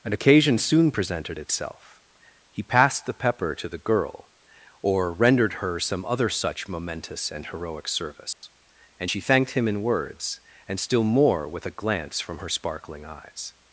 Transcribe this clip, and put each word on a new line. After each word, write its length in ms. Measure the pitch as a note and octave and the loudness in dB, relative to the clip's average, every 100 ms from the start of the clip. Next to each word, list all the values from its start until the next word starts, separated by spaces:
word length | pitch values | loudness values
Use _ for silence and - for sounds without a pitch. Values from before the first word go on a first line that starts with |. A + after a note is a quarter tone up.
An 100 | A2+ | -4
occasion 440 | G#2+ C3+ D3+ D3+ A2+ | 2 8 8 6 2
soon 320 | - D#3 E3 | 4 4 6
presented 480 | - F#2 F2 - D#2 | 2 -2 -4 -4 -8
itself. 640 | D2+ - - - - - _ _ - _ _ | -4 -4 -4 -10 -20 -20 _ _ -20 _ _
He 140 | - | -10
passed 420 | - B2 C3+ - | 2 4 4 2
the 80 | - | -8
pepper 400 | - B2+ - E2+ | -2 -2 0 -4
to 140 | D2 F2 | -4 -6
the 80 | D#2+ | -6
girl, 520 | - A2 D2 - - _ _ - - _ | 0 2 0 -8 -20 _ _ -20 -20 _
or 320 | G2+ F#2+ F2+ | 0 0 0
rendered 480 | E2+ A#2+ C3 G#2+ - | 4 6 6 2 0
her 180 | F#2+ E2+ | -4 -4
some 260 | - F2+ | -4 -4
other 220 | - B2 A2+ | -4 -2 -2
such 400 | - F2+ - - | 0 -2 -4 -8
momentous 640 | F2 E2+ E2 - D#2+ - | -8 -6 -8 -10 -8 -8
and 160 | D#2 D2+ | -8 -10
heroic 400 | E2 E2+ D#2+ - | -10 -8 -8 -6
service, 640 | - D#2+ - - - - _ _ _ _ _ | -6 -6 -10 -12 -12 -14 _ _ _ _ _
and 120 | F#2 | -6
she 100 | G2+ | -4
thanked 320 | - C3 B2+ | 4 4 4
him 160 | C3 A2+ | 0 0
in 160 | G#2 | 0
words, 560 | A2 G2+ C2+ - - - _ - - | 0 -2 -2 -8 -10 -10 _ -20 -8
and 100 | F#2+ | -8
still 240 | - B2 | 0 2
more 460 | A2 B2 C#3+ F2 D2 | 4 4 4 2 -2
with 160 | E2+ | -6
a 60 | F#2 | -8
glance 500 | - G#2+ G2 C#2+ - | -6 -2 -2 -4 -8
from 180 | - D#2 | -8 -10
her 100 | E2+ | -6
sparkling 560 | - F2 D#2+ - D2+ | -6 -4 -6 -10 -14
eyes. 500 | D2+ D#2 - - - _ _ | -12 -14 -16 -16 -16 _ _